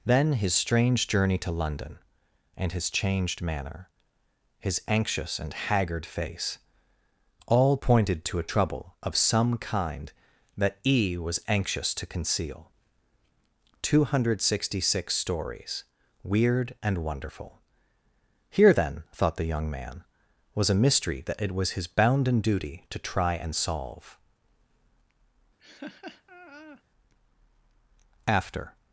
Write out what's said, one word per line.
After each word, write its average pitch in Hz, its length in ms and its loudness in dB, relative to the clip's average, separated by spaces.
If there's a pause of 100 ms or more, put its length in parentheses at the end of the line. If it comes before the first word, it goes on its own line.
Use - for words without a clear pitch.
Then 139 280 4
his 101 220 0
strange 120 520 2
journey 98 320 2
to - 120 -4
London, 78 480 -4 (580)
and 90 140 -2
his 90 180 -4
changed 95 520 -2
manner, 80 480 -6 (680)
his 95 280 -4
anxious 107 520 -2
and 78 140 -8
haggard 85 520 -2
face, - 520 -6 (880)
all 131 300 4
pointed 104 500 4
to - 140 -2
a 80 100 -4
trouble - 560 -2
of - 140 -4
some 117 400 2
kind 80 560 -4 (440)
that 98 280 0
e 113 320 2
was 85 320 -4
anxious - 460 -2
to - 120 -8
conceal. - 680 -6 (1080)
Two 151 240 4
hundred 117 360 0
sixty - 460 -2
six - 280 -2
STORIES 71 720 -6 (400)
WEIRD 120 580 0
AND 98 160 0
WONDERFUL 73 640 -8 (880)
Here, 202 220 8
then, 76 400 0
thought 85 240 0
the 85 80 -2
young 80 260 -2
man, 69 320 -8 (540)
was 104 120 2
a 101 60 4
mystery 95 520 2
that - 160 -4
it 98 100 -2
was 92 200 -2
his 87 140 -6
bounden 123 540 4
duty 95 480 -2
to - 100 -10
try 87 360 0
and 80 200 -6
solve. - 640 -6 (4000)
After - 460 -2 (180)